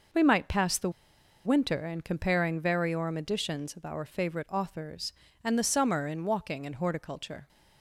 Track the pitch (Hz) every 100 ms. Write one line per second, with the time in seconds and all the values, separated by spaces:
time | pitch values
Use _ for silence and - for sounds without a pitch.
0 | _ 330 311 202 - 202 185 - 185 -
1 | _ _ _ _ 202 285 262 143 165 165
2 | - 170 190 180 170 160 170 175 170 165
3 | 165 160 156 208 - 147 147 - 160 156
4 | 151 - 175 165 151 196 190 160 156 160
5 | - - - _ 226 233 226 285 262 165
6 | 143 160 180 214 - 139 143 131 175 160
7 | - 147 - 139 143 _ _ _